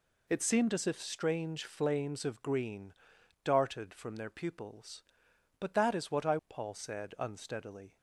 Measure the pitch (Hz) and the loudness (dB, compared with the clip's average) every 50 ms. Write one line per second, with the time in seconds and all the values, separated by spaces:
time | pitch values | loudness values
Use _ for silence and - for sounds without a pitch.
0 | _ _ _ _ _ _ 165 160 - - 226 233 240 226 202 180 - 185 160 - | _ _ _ _ _ _ 0 2 2 4 6 6 6 4 2 2 0 0 -2 -2
1 | - - - - - 160 160 165 160 160 160 151 - - - - 147 147 147 147 | -6 -8 -6 0 2 2 2 2 -2 -4 -4 -6 -8 -10 -2 2 2 4 4 2
2 | 143 143 147 139 - 143 113 - - 143 139 131 123 113 104 101 98 98 - _ | 2 0 -4 -2 -4 -4 -4 -2 0 2 2 2 2 -2 -6 -8 -12 -14 -16 _
3 | - - - _ _ _ _ _ _ - 139 135 135 127 - 127 110 95 - - | -20 -20 -20 _ _ _ _ _ _ 6 6 6 6 4 0 -8 -10 -10 -12 -10
4 | - 120 110 110 110 110 _ - 175 170 170 - 110 104 110 107 - - - - | -8 -8 -6 -6 -8 -8 _ -6 -6 -6 -4 -6 -10 -10 -10 -14 -16 -16 -16 -16
5 | _ _ _ _ _ _ _ _ _ _ _ _ - 185 - 214 214 233 220 170 | _ _ _ _ _ _ _ _ _ _ _ _ -8 0 2 4 4 4 2 0
6 | - - 147 147 143 160 151 156 _ _ - - 113 104 101 - - - 110 104 | -2 0 -2 2 4 4 2 2 _ _ -8 -6 -6 -6 -6 -10 -8 -8 -6 -6
7 | 104 98 - - 127 117 104 98 - - 123 110 104 107 101 98 98 95 _ _ | -6 -8 -6 -6 -6 -6 -6 -10 -8 -6 -6 -6 -6 -10 -14 -14 -16 -18 _ _